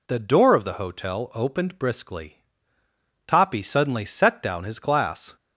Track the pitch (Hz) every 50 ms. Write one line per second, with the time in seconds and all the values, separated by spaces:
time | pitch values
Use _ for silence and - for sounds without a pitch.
0 | _ - 127 117 107 101 131 175 247 269 214 127 98 98 87 - 98 90 87 -
1 | - 95 92 104 123 - - 113 120 139 135 - 180 180 - _ 131 127 117 -
2 | - - 92 82 80 76 _ _ _ _ _ _ _ _ _ _ _ _ _ _
3 | _ _ _ _ _ - - 170 190 185 - 104 98 - - 143 147 143 127 113
4 | 104 - - - - 233 - - - 104 90 85 90 104 113 - - 143 143 147
5 | 117 82 82 - - - - _ _ _ _